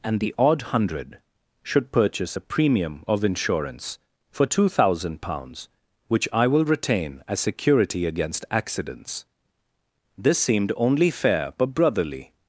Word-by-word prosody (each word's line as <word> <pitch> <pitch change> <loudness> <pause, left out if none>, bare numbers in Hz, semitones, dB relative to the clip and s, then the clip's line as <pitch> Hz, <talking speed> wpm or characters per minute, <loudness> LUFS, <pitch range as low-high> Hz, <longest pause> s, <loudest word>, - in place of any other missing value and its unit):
and 110 -1 -1
the 105 0 -3
odd 145 +5 +4
hundred 100 -9 -2 0.4
should - - 0
purchase - - +1
a - - -6
premium 85 - 0
of 105 -1 0
insurance 95 -4 -2 0.3
for 140 - +2
two 195 +9 +3
thousand 85 - +1
pounds, 65 -1 -9 0.4
which 115 -1 +1
I 115 +2 +3
will 150 +4 +4
retain 90 - -1
as - - -1
security 90 -1 +2
against 80 -1 -3
accidents." - - -4 0.9
This - - +3
seemed 100 -1 +2
only 140 +9 +3
fair - - 0
but 130 +1 0
brotherly. 85 - 0
110 Hz, 135 wpm, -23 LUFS, 85-145 Hz, 0.9 s, odd